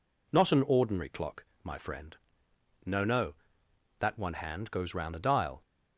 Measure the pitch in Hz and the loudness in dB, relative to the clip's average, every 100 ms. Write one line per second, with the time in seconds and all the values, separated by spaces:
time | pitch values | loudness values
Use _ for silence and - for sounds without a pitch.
0 | _ _ _ 156 185 151 131 127 117 95 | _ _ _ 4 6 4 6 4 4 0
1 | 71 - 76 - - _ 87 69 - 69 | -4 -6 -8 -8 -20 _ -10 -8 -8 -10
2 | 76 - _ _ _ _ _ _ - 98 | -10 -20 _ _ _ _ _ _ -2 0
3 | 101 123 85 - _ _ _ _ _ _ | 2 0 0 -6 _ _ _ _ _ _
4 | 107 - 90 82 80 82 110 98 90 92 | -2 -2 -6 -6 -6 -8 -6 -4 -4 -4
5 | 80 82 127 139 78 65 _ _ _ | -6 -4 0 0 0 -8 _ _ _